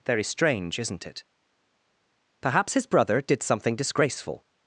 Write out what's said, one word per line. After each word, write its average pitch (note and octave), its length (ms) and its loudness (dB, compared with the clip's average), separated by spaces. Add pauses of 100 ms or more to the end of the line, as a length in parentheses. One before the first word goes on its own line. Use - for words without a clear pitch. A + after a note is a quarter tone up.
"Very A2+ 180 0
strange, G2+ 560 0
isn't G#2+ 280 -8
it? - 180 -16 (1160)
Perhaps D3 320 0
his C4 120 0
brother A#2+ 340 4
did C#3 220 0
something A#2 340 0
disgraceful." - 680 -2 (240)